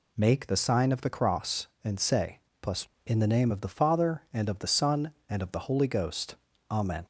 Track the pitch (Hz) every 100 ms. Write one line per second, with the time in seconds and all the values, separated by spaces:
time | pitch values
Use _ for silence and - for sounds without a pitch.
0 | _ - 107 117 - 98 - 120 131 131
1 | 127 - 113 87 - - - _ 113 98
2 | - 123 85 - _ _ - 92 - _
3 | - 113 107 117 123 98 95 - 151 165
4 | 165 160 _ 117 107 98 - - 143 147
5 | 156 _ _ 104 95 82 - 135 139 113
6 | 90 - - - _ _ _ 110 98 80